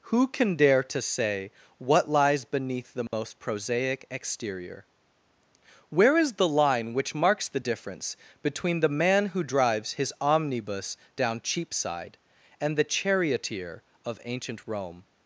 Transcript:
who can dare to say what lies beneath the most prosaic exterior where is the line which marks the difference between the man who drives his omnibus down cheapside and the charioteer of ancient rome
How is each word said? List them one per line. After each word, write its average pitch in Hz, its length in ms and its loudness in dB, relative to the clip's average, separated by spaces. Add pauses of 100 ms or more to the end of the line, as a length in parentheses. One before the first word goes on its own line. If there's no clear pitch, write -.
who 247 220 2
can 214 280 0
dare 135 280 6
to 131 180 -6
say 104 500 -2 (260)
what 139 320 2
lies 143 360 2
beneath 131 480 -4
the 123 100 -6
most 113 360 -8
prosaic 120 680 -2
exterior 92 760 -8 (1040)
where 226 280 6
is 302 160 2
the 180 160 4
line 135 440 4
which 135 220 -2
marks 180 320 2
the - 120 -4
difference 113 580 -6 (260)
between 170 380 -2
the 151 160 2
man 190 320 4
who 180 160 -2
drives 123 500 0
his 135 280 -2
omnibus 131 760 0 (180)
down 117 260 -2
cheapside 90 760 -6 (440)
and 151 160 0
the 151 60 2
charioteer 135 1000 -2 (220)
of 117 180 -6
ancient 120 440 -8
rome 95 400 -8 (180)